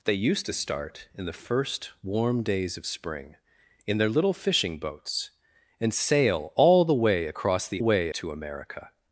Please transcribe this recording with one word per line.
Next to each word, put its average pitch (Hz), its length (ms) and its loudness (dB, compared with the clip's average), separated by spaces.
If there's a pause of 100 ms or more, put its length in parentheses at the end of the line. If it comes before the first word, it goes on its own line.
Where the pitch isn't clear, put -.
They 107 80 2
used 113 340 0
to 101 60 -6
start - 600 -8
in 95 100 -8
the 85 80 -6
first - 580 -4 (100)
warm 117 400 0
days 95 340 -2
of - 120 -12
spring, 76 500 -10 (500)
in 107 120 -2
their 110 100 4
little 165 260 2
fishing 92 440 -2
boats, - 540 -8 (500)
and 113 120 0
sail 104 640 0
all 175 300 6
the 160 80 2
way 107 320 2
across 92 420 -2
the 92 160 6
way 95 340 6
to 82 200 -6
America. 73 600 -10 (200)